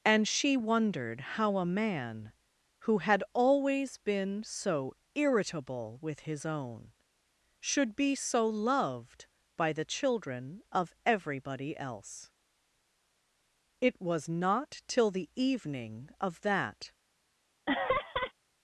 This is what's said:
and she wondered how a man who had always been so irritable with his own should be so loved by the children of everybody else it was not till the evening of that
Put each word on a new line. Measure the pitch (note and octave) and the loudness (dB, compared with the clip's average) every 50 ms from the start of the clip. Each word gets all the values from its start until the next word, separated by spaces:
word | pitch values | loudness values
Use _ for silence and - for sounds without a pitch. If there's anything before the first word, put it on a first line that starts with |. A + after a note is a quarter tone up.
| _ | _
and | A3 G#3+ A3 G#3+ | 6 6 6 4
she | - - - - C#4+ C4+ | 2 0 2 2 4 2
wondered | C4 A3 G#3+ A3+ A3+ A3 G#3+ F#3 C#3+ A#2+ A2+ A2+ A#2 | 2 2 2 2 4 4 2 0 -2 -4 -4 -6 -8
how | C3+ - - - A3 G#3 G3 G3 | -8 -8 -2 0 2 2 2 2
a | F3+ | 0
man | F3 F3+ G3+ A3 A3 F#3+ D3 B2 A#2 A2 A2 G#2+ G#2+ _ _ _ _ _ _ _ _ _ _ | 0 0 0 0 0 0 -2 -4 -6 -8 -10 -12 -14 _ _ _ _ _ _ _ _ _ _
who | - - A3 F#3+ | 0 2 2 2
had | D#3 G#3+ G#3 G3 F#3+ _ _ | 4 4 4 2 2 _ _
always | A#3+ B3 C4 C#4 C#4+ C4+ C#4 C4+ C#4 C#4 C4 - - | 4 6 6 6 6 4 2 0 0 -2 -4 -8 -6
been | _ G#3 G3+ G3 F#3+ G3 G3 G#3 A3 | _ -2 0 0 0 -2 -4 -6 -8
so | - - - - G3+ E3 C#3+ C3+ C3 - _ _ _ _ | -8 -10 -4 -2 0 0 0 -2 -4 -8 _ _ _ _
irritable | C#4+ D4 C#4+ C4 G#3+ E3+ - - D#3+ C3 - C3 B2 A2+ G#2+ A2+ C3 | 0 2 4 4 2 0 0 -4 -8 -6 -6 -8 -6 -6 -8 -10 -8
with | D#3+ D#3 D3 - | -6 -8 -8 -6
his | - D#3 D#3 C#3+ - | -6 -8 -6 -4 -4
own | D#3+ D#3 D3+ C3+ A#2+ A#2 A2+ A#2 A#2 _ _ _ _ _ _ _ _ _ _ _ _ _ _ | -4 -4 -4 -6 -8 -10 -12 -16 -18 _ _ _ _ _ _ _ _ _ _ _ _ _ _
should | - - - D4 C#4 A3 G#3 | -6 -2 2 2 0 0 0
be | - C#4 C#4 C#4 | 0 0 0 0
so | - - - - A#3+ A3+ | -2 -2 0 2 2 2
loved | A3 A3 G#3+ G#3 A#3+ C4+ C#4 G#3+ C#3+ B2+ A#2+ A#2 - - - - _ _ _ _ _ _ | 2 0 0 0 2 2 2 2 0 -2 -6 -10 -14 -20 -20 -20 _ _ _ _ _ _
by | - E3 D#3 D#3 | 0 0 0 0
the | D#3 D#3 | -2 -4
children | - - - - C4+ A#3+ A3 - C#3+ B2+ B2 B2+ C3+ E3+ A3 - _ | -4 -4 0 2 2 2 0 -2 -6 -8 -6 -8 -10 -12 -14 -16 _
of | - F#3 F3+ E3 _ _ _ | -2 -2 -2 -2 _ _ _
everybody | G#3+ A#3 G3 - D#3 C#3 C3+ - C#3+ C3+ C3 C3+ D3 - | 2 2 2 0 -4 -6 -6 -6 -8 -8 -6 -6 -8 -6
else | - C#3 C3 A#2 G2 - - - - - - _ _ _ _ _ _ _ _ _ _ _ _ _ _ _ _ _ _ _ _ _ _ _ _ _ _ _ _ _ _ | -6 -6 -8 -8 -10 -12 -16 -16 -16 -18 -20 _ _ _ _ _ _ _ _ _ _ _ _ _ _ _ _ _ _ _ _ _ _ _ _ _ _ _ _ _ _
it | B3+ B3 A#3+ _ | 2 2 2 _
was | F#3+ E3+ E3+ D#3+ - E3+ | -2 -2 -2 -2 -2 -2
not | E3 E3+ F3+ F#3 G3+ A#3+ D4+ _ - - _ - | -2 0 2 2 2 0 -2 _ -12 -18 _ -2
till | - C4 A3+ G#3+ | 2 2 2 4
the | F3 F#3+ E3+ _ _ | 2 -2 -6 _ _
evening | B3 B3+ C4 C4+ A3+ - D3+ C#3+ B2+ A#2 A2 G#2+ A2 C3 D#3 - _ | -2 0 0 0 -2 -4 -6 -6 -6 -8 -10 -10 -12 -14 -16 -8 _
of | F#3+ F#3+ E3 - | -4 -4 -4 -2
that | - G#3 G3+ F3+ C3+ G#2+ G2+ _ - - _ _ _ _ _ _ _ _ _ _ _ _ _ _ _ - C5 - - - C5 C#5+ - - - B4 B4+ - _ _ _ _ _ _ | 0 0 2 2 0 -2 -6 _ -18 -20 _ _ _ _ _ _ _ _ _ _ _ _ _ _ _ -2 -2 0 0 0 0 0 -2 -4 -4 -4 -4 -4 _ _ _ _ _ _